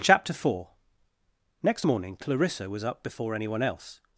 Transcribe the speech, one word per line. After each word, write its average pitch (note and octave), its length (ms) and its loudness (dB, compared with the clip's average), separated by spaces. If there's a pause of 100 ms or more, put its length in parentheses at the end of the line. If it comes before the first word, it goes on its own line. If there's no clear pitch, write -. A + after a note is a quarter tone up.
CHAPTER F#3+ 300 6
four F#2+ 360 -2 (920)
Next A3 240 0
morning F#2+ 340 0
Clarissa C3+ 540 -2
was G#2 140 -6
up - 180 -6
before A2+ 320 -6
anyone A2 280 -2
else. - 360 -4 (200)